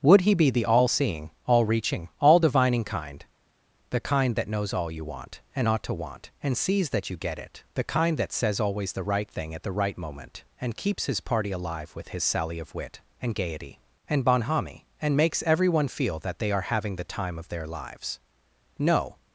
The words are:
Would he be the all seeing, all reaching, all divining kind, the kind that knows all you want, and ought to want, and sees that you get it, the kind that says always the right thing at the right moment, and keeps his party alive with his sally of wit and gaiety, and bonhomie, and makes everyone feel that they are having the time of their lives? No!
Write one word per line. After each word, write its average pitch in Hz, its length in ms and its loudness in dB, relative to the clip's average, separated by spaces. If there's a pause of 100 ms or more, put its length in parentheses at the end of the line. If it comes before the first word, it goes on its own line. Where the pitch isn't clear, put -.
Would 180 180 10
he 202 120 4
be 160 160 6
the 113 160 2
all 123 220 4
seeing, 85 440 -2 (160)
all 120 200 4
reaching, 107 420 -2 (120)
all 160 200 8
divining 127 460 4
kind, 73 400 -6 (640)
the 120 100 -2
kind 131 380 0
that 107 100 -2
knows 104 240 -2
all 87 180 -2
you 80 140 -6
want, - 380 -10 (120)
and 123 140 0
ought 110 160 0
to 113 100 -4
want, 73 380 -8 (100)
and 135 160 -2
sees 190 340 0
that - 180 -2
you - 80 -6
get 82 200 -6
it, - 360 -16
the 131 100 -2
kind 165 340 0
that 101 140 -2
says 107 260 0
always 101 360 -2
the 92 100 -6
right 101 260 0
thing 80 280 -6
at - 80 -10
the 101 80 -4
right 101 260 0
moment, 71 460 -10 (180)
and 120 140 -4
keeps - 320 -2
his 127 120 -2
party 107 300 -2
alive 85 460 -6
with - 140 -12
his - 140 -6
sally 82 360 -2
of - 160 -10
wit 78 240 -8 (200)
and 120 140 -4
gaiety, 78 460 -6 (280)
and 143 160 0
bonhomie, 123 600 0 (160)
and 147 140 2
makes 160 280 2
everyone 160 440 2
feel 92 320 -2
that 92 180 -4
they 104 140 0
are 98 180 0
having 104 260 -2
the 87 80 -6
time 87 360 -6
of 80 80 -12
their 82 180 -6
lives? - 540 -10 (580)
No! 139 380 0 (200)